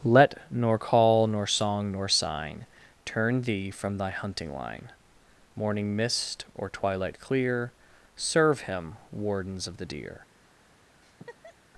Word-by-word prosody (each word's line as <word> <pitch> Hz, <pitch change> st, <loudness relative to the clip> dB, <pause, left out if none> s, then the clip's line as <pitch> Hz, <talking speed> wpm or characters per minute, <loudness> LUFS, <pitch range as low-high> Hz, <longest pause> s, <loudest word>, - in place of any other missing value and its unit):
Let 135 Hz, +3 st, +9 dB, 0.2 s
nor 115 Hz, -2 st, +1 dB
call 110 Hz, -1 st, +6 dB
nor 105 Hz, -2 st, -1 dB
song 105 Hz, -1 st, +1 dB
nor 100 Hz, 0 st, -5 dB
sign -, -, +1 dB, 0.4 s
Turn 115 Hz, +3 st, 0 dB
thee 100 Hz, -5 st, -3 dB
from 100 Hz, 0 st, -5 dB
thy 95 Hz, -1 st, -3 dB
hunting 95 Hz, -6 st, -6 dB
line. 65 Hz, -3 st, -10 dB, 0.7 s
(Morning 105 Hz, -1 st, -2 dB
mist 115 Hz, +2 st, -1 dB
or -, -, -8 dB
twilight 95 Hz, -2 st, -3 dB
clear, 125 Hz, -2 st, -1 dB, 0.4 s
Serve 155 Hz, -4 st, +3 dB
him, 90 Hz, -5 st, -7 dB, 0.2 s
Wardens 95 Hz, -3 st, -5 dB
of 90 Hz, +3 st, -13 dB
the -, -, -9 dB
Deer!) -, -, -11 dB
105 Hz, 120 wpm, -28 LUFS, 95-115 Hz, 0.7 s, Let